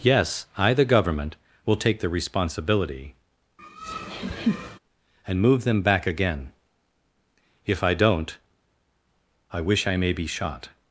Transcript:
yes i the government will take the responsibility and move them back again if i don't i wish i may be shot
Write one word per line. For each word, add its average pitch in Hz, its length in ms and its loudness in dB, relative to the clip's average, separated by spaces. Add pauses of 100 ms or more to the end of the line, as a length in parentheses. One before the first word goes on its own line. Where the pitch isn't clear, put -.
yes 120 460 2 (100)
i 101 160 4
the 139 120 4
government 87 500 2 (300)
will 107 100 2
take 110 240 0
the 92 100 -4
responsibility 85 1080 -2 (2000)
and 95 140 -2
move 123 240 4
them 110 180 2
back 98 240 2
again 82 460 -2 (1120)
if 95 180 -2
i 90 120 2
don't 85 420 2 (1160)
i 85 80 -4
wish 101 280 0
i 92 80 0
may 90 160 0
be 85 140 -4
shot - 420 -8 (220)